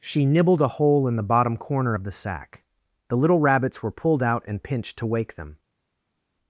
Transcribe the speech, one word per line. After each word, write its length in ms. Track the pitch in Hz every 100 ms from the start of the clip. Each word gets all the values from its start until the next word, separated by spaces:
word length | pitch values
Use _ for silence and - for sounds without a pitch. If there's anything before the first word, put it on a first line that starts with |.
She 240 | - 156
nibbled 360 | 139 160 175 175
a 60 | 135
hole 400 | - 147 143 131
in 100 | 117
the 60 |
bottom 360 | 101 117 120 117
corner 360 | - 139 127
of 120 | 107
the 80 | 98
sack. 520 | - 104 82 - - _ _ _ _ _
The 80 | 123
little 220 | 160 175
rabbits 440 | 143 135 135 -
were 80 | 113
pulled 320 | - 165 151
out 220 | 120 117 -
and 160 | 104
pinched 360 | - 127 - -
to 80 | 113
wake 280 | 113 110
them. 220 | - 76 76 _ _ _ _ _ _ _ _